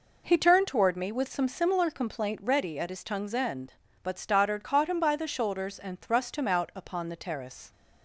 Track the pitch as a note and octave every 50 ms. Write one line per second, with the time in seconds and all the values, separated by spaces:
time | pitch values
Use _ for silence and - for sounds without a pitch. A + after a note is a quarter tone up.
0 | _ _ _ _ _ - F4 E4 - F4 F4 F#4+ G4 - - A#3 G3 F#3 F3 F3+
1 | F3+ G3 A3 B3 C4+ - - - C4+ B3+ - - E4 F4 F#4+ F#4 F4 E4 - -
2 | B3+ G#3+ - - G#3+ G3+ G#3+ - F#3+ A3+ C4 D4 A3 E3+ D#3 C#3 E3 E3+ F#3 -
3 | - - G#3+ G3 G#3 G3+ G#3 B3 C4+ A3 C#3 C3 C3 C3 - _ _ _ _ _
4 | _ F#3 F#3 - - - G#3+ G3 G3+ G3+ G#3+ G#3 - - C#4 C#4+ D4+ D#4+ F4+ E4+
5 | E4+ D4+ D4 C#4+ D#4+ D4 - - A#3 G#3 F#3+ F#3+ F#3+ G3 - - - G3 F#3 -
6 | - - A3+ B3 B3+ - - D4 C4+ G#3+ F#3 F3 F3 - _ G3 _ - - F3
7 | E3+ E3+ E3+ - - F3+ D#3+ C#3 B2+ B2+ - - - - _ _ _ _ _ _